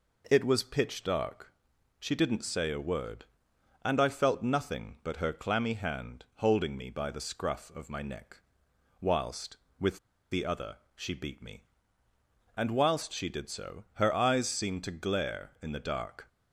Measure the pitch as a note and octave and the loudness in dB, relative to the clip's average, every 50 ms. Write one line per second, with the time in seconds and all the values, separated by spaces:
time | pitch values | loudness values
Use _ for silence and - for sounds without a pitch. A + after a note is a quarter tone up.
0 | _ _ _ _ _ - C#3+ C3+ - B2 C3 B2 - - - C#3+ A#2+ G#2+ - - | _ _ _ _ _ 6 6 6 8 6 2 2 2 0 0 0 0 0 -2 -6
1 | - F#2 F#2 D#2 A#1+ - - - - - _ _ _ _ _ _ _ _ _ _ | -2 0 0 0 0 -4 -6 -14 -20 -20 _ _ _ _ _ _ _ _ _ _
2 | - - C#3+ C3+ D#3+ B2+ A2+ - - - - F#2 E2 D#2 D2 C#2+ C#2 E2 F2+ D2+ | -4 -4 2 2 2 2 2 -2 -2 -4 -2 0 0 0 0 -2 0 0 0 0
3 | B1 A1+ A1 A1+ - _ _ _ _ _ _ _ _ _ _ _ _ B2+ C#3 C3 | -2 -4 -10 -12 -18 _ _ _ _ _ _ _ _ _ _ _ _ 0 4 4
4 | C#3 C#3 C3+ - C#3+ C3+ A#2+ - - B2 C3+ C#3+ - - - B1 A1 G#1 A#1+ - | 4 2 4 4 4 4 4 2 0 2 2 0 0 -2 -6 -6 -6 -12 -14 -8
5 | _ D#2+ D#2+ - F2 D#2+ D2+ - - G2+ G#2 A2+ A#2 A2+ A2+ G2+ F#2+ E2+ D2 C2 | _ -6 -4 0 -2 -2 -2 -2 -2 0 2 2 2 0 -2 -2 -4 -4 -4 -4
6 | A#1+ A#1 B1 B1 - _ _ - - A2 A2 G#2 F2 D2+ C#2 C2 B1 B1+ B1+ D2+ | -8 -10 -14 -16 -20 _ _ 2 4 6 6 6 4 0 -4 -6 -10 -8 -4 -4
7 | D2 C#2+ C#2 D2+ - - - - - E2 C#2 - - - - D#2 D2+ - C#2+ C#2+ | -4 -4 -4 -6 -8 -10 -8 -4 -2 -2 -2 -4 -8 -14 -14 -14 -10 -8 -8 -6
8 | C#2+ C#2+ C2 G#1+ - _ - - _ _ _ _ _ _ _ _ _ _ _ _ | -6 -6 -8 -10 -12 _ -20 -20 _ _ _ _ _ _ _ _ _ _ _ _
9 | F2+ F#2 F2+ D#2 B1+ A#1+ - - - - - _ _ _ _ _ F#2+ F#2+ - - | 2 2 2 2 2 -2 -8 -10 -12 -12 -14 _ _ _ _ _ 0 0 0 0
10 | _ _ _ _ _ _ F#2+ F2+ - E2+ E2+ - B1 G#1+ G#1 - _ _ _ - | _ _ _ _ _ _ -2 0 0 0 -2 -2 -4 -10 -10 -14 _ _ _ -10
11 | - - F2 C2 - D2 C2+ - A#1 A1+ G#1 A1 _ _ _ _ _ _ _ _ | -6 -6 -6 -4 -6 -8 -8 -10 -14 -16 -16 -16 _ _ _ _ _ _ _ _
12 | _ _ _ _ _ _ _ _ _ _ _ A2 A2+ A2+ A2+ B2+ C#3+ D#3+ E3 D3 | _ _ _ _ _ _ _ _ _ _ _ -4 -2 0 2 4 4 4 4 0
13 | - - - - G2 E2 C#2+ D2 C#2 - - - G1+ G1+ - - - _ _ - | -2 -8 -8 -6 -6 -4 -4 -4 -6 -6 -10 -10 -10 -10 -12 -14 -16 _ _ 2
14 | G#2+ G#2+ D2 G2 A#2+ B2+ B2+ C3 A#2 - - - G#2+ G2 F#2 F2+ F2+ G2+ E2+ D#2+ | 4 4 4 4 4 4 4 4 2 0 -2 -2 -2 -2 -2 -4 -4 -6 -8 -4
15 | - G2 G2 G2 D#2+ B1+ G#1+ G1+ G1+ - _ _ - D#2 D2 C#2+ - D#2+ C#2+ B1+ | -2 0 0 2 0 -2 -4 -6 -10 -14 _ _ -8 -6 -6 -4 -4 -4 -4 -4
16 | A1+ G1+ - - - _ _ _ _ _ | -4 -8 -12 -18 -20 _ _ _ _ _